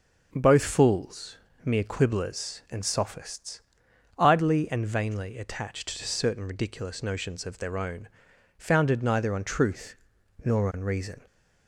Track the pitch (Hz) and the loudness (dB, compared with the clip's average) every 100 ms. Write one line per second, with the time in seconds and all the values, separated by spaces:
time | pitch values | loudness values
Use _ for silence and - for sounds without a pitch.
0 | _ _ _ 135 135 143 - - 131 95 | _ _ _ 4 8 8 6 6 6 6
1 | - - - - _ _ 131 113 104 - | -2 -14 -16 -18 _ _ -2 -2 -2 2
2 | 131 107 92 - - - _ 107 98 - | 2 2 -4 -6 -10 -12 _ -8 -4 -2
3 | 98 - - - - - _ _ _ _ | -4 -6 -14 -14 -14 -16 _ _ _ _
4 | _ - 151 165 160 156 156 120 110 113 | _ 2 4 6 4 2 0 -2 -2 -2
5 | 107 104 95 - 104 - 104 - - - | -2 -4 -8 -10 -10 -8 -10 -10 -10 -10
6 | - - 117 101 95 95 104 - 92 - | -6 -2 -2 -2 -8 -4 -6 -6 -10 -6
7 | 107 95 - 87 92 87 90 95 92 87 | -4 -4 -6 -8 -10 -8 -6 -4 -4 -8
8 | 104 _ _ _ _ _ - 160 143 120 | -14 _ _ _ _ _ 2 4 4 2
9 | 120 110 110 98 98 - 120 - - - | 2 2 0 -2 -4 2 2 0 -14 -20
10 | _ _ _ - 123 110 101 92 98 95 | _ _ _ -6 0 2 0 -2 -2 -4
11 | 95 92 - _ _ _ | -4 -14 -20 _ _ _